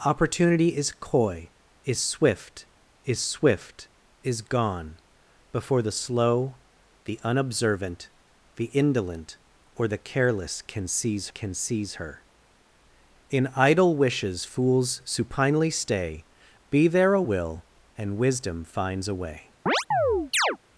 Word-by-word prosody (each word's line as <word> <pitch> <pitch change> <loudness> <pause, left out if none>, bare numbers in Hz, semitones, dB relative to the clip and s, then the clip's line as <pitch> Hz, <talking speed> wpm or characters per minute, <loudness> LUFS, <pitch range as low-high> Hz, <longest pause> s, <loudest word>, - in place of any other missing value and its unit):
Opportunity 170 +1 +4
is 145 -4 -1
coy, 85 -7 -1 0.3
is - - 0
swift - - 0 0.4
is - - -1
swift, - - 0 0.4
is 120 -3 -2
gone, 100 -9 -3 0.6
before 130 -3 +1
the 105 -3 -3
slow, 120 +1 +1 0.5
the 105 - -6
unobservant, 110 -8 -1 0.5
the 115 - -2
indolent, 115 - -1 0.4
or 115 -1 -1
the 105 - -3
careless 115 - -1
can 100 -4 -8
seize 100 0 -1
can 105 -4 -9
seize 105 +1 -3
her: 80 -6 -12 1.0
"In 135 -1 +2
idle 155 +5 +6
wishes 125 -10 0
fools 130 0 +1
supinely 145 +6 +1
stay: 85 - -3 0.4
Be 150 +4 +5
there 185 +3 +5
a 195 - +4
will 85 - -3 0.3
and 100 -1 -6
wisdom 120 -10 -1
finds 95 +3 -4
a 105 - -3
way." 80 -4 -10
115 Hz, 115 wpm, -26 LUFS, 95-135 Hz, 1.0 s, idle